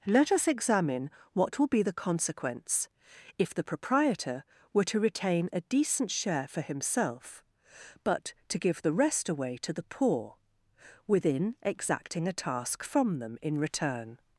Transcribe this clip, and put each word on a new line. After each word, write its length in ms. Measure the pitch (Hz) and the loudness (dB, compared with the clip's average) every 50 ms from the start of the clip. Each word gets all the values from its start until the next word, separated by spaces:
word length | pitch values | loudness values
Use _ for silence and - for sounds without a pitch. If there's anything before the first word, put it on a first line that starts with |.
| _ | _
Let 240 | 202 208 262 294 - | 6 6 6 6 6
us 160 | 403 320 - | 4 2 4
examine 640 | 330 302 220 - - 220 196 175 147 127 127 131 147 - - - _ _ | 2 0 0 2 2 4 4 4 2 0 -2 -4 -6 -10 -16 -20 _ _
what 260 | - 185 - - - | 2 2 2 4 2
will 80 | 294 | 2
be 160 | 277 - 220 196 | 4 4 2 2
the 100 | 202 175 | 2 -2
consequence, 960 | - - 185 170 165 - - 151 - - 131 120 123 - - - - - - _ _ _ - - - - - - | -2 -2 0 0 0 0 -4 -4 -4 -6 -6 -6 -6 -6 -4 -2 -2 -2 -6 _ _ _ -20 -20 -20 -20 -20 -2
if 160 | - 196 - - | -2 -2 0 0
the 100 | - 156 | -6 -4
proprietor 800 | - 165 - - - 254 277 302 285 202 - - 139 123 131 - _ _ _ _ _ - | -4 -6 -8 -2 2 2 4 4 2 0 0 -4 -6 -6 -8 -10 _ _ _ _ _ 0
were 100 | 202 196 | 0 0
to 140 | - - 214 | 2 0 2
retain 480 | 208 220 - - - 190 175 170 170 - - | 2 2 0 0 0 2 2 2 0 0 -4
a 80 | 175 | -6
decent 480 | - _ 254 277 302 - - - 254 185 | -4 _ 0 2 2 2 0 -2 -2 -2
share 380 | - - - 208 165 139 135 | -2 -4 -2 -2 -2 -2 -4
for 140 | - - 165 | -4 -6 -6
himself, 800 | 143 - 147 139 131 - - 254 214 139 117 127 - - - - _ _ _ _ _ _ - - - - - _ _ | -4 -4 -6 -4 -2 -2 0 0 0 -2 -4 -8 -14 -18 -20 -20 _ _ _ _ _ _ -20 -20 -20 -20 -20 _ _
but 280 | 214 180 - _ - - _ _ | 0 0 0 _ -10 -14 _ _
to 100 | _ - | _ -6
give 240 | 180 - 180 160 - | 0 0 0 0 2
the 120 | - 160 151 | 0 0 4
rest 340 | 196 277 311 - - - | 4 2 2 2 -2 -2
away 300 | - 165 139 135 127 127 | -2 -2 -2 -2 -4 -4
to 160 | 120 - - 156 | -6 -6 -6 -6
the 100 | - - | -6 -8
poor, 540 | _ - - 277 240 165 120 107 107 - _ _ _ _ _ _ _ _ _ - - - - _ | _ -2 0 2 2 2 0 -2 -8 -16 _ _ _ _ _ _ _ _ _ -20 -20 -20 -16 _
within 500 | - 208 180 - 165 135 139 180 220 247 _ | 2 2 4 4 2 2 2 0 -2 -4 _
exacting 680 | - 202 170 - - - 156 - - - - 175 165 185 | -6 -6 -4 -4 -2 -2 -2 -2 -2 -8 -6 -4 -4 -4
a 40 | 180 | -4
task 480 | - - 165 127 123 123 - - - | -4 -6 -4 -4 -4 -4 -6 -8 -8
from 380 | - - - 285 262 220 175 131 | -8 0 0 2 2 2 0 -2
them 180 | 117 110 117 - | -4 -8 -10 -6
in 160 | - 156 151 | -4 -2 0
return. 640 | 147 151 156 - - 165 143 127 120 113 113 117 - _ _ _ | 0 0 -2 -2 -2 -2 -2 -2 -4 -8 -12 -16 -18 _ _ _